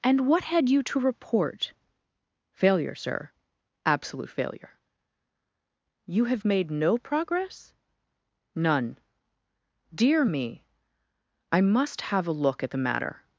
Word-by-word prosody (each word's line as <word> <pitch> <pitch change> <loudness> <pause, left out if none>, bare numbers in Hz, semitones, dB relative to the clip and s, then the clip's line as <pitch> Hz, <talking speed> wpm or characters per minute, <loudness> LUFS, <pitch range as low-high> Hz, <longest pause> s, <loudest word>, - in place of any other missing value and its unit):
"And 260 +1 +4
what 330 +5 +4
had 330 -5 +3
you 275 +2 +5
to 275 +1 -2
report?" 255 -3 -1 0.8
"Failure, 190 -4 +2
sir, - - -6 0.5
absolute - - -1
failure." - - -7 1.3
"You 215 +7 +2
have 240 -3 -1
made 195 -6 +1
no 155 +9 +2
progress?" 340 +8 -4 0.8
"None." 150 -8 +1 1.0
"Dear 280 - +4
me! 135 - -2 0.9
I 170 +2 +5
must 225 +4 +1
have 190 -3 +1
a 160 -2 -2
look 135 -2 0
at 130 - -4
the 135 - -5
matter." 130 -2 -2
210 Hz, 115 wpm, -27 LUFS, -, 1.3 s, you